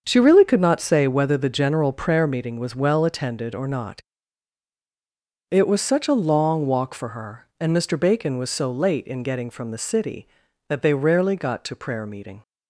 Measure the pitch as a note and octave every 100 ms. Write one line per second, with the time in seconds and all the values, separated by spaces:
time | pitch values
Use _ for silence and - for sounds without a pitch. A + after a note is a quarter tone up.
0 | - B3 B3+ F#4 G4 A3+ F3 E3 - D#3
1 | C#3 C3+ C#3 C#3+ C3+ B2 C#3+ D#3 C#3+ C#3
2 | - D#3+ D#3 B2+ A#2+ A#2 B2 B2 C#3+ D#3
3 | E3 - C3 A2+ A#2 A#2 C3+ C3 G#2 -
4 | _ _ _ _ _ _ _ _ _ _
5 | _ _ _ _ _ F#3+ F#3+ G3 - C#4
6 | D4 C4+ D#3 D3+ D#3 D#3+ C#3 C3 C3 -
7 | A#2+ A2 A2 A2 _ _ E3 E3+ - D3+
8 | F3 A3+ D#3 B2+ B2+ - C3+ B2 F#3+ C#3+
9 | - C3 B2 B2+ A#2+ - A#2 A2 - A3
10 | D3+ - - _ _ _ _ C#3+ D#3 C#3+
11 | D3+ F3 F#3+ G3 C3+ A#2+ - B2 - A2+
12 | G#2+ G#2 G2+ G2 _ _